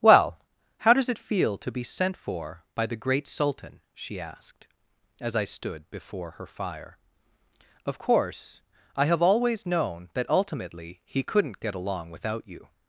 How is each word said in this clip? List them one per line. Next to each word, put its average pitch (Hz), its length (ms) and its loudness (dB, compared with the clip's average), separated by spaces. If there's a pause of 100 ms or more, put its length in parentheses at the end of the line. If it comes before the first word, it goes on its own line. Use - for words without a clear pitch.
"Well, 135 380 8 (380)
how 233 160 6
does 254 160 2
it 226 80 -2
feel 135 400 0
to - 120 -6
be 123 140 -6
sent 185 320 -2
for 85 480 -8 (100)
by 113 120 -2
the 113 100 -6
great 127 320 -2
sultan?" - 540 -4 (120)
she - 260 -10
asked, - 460 -14 (540)
as 117 160 -4
I 104 80 0
stood 82 460 -8
before 90 420 -10
her 92 140 -14
fire. 82 520 -10 (880)
"Of 135 120 -6
course, - 640 -2 (340)
I 143 100 2
have 160 160 2
always 226 440 2
known 101 480 -2
that 123 160 -4
ultimately 92 760 -2
he - 180 -2
couldn't 156 380 -2
get 104 140 -4
along 92 360 -6
without 107 380 -8
you." 87 220 -16 (180)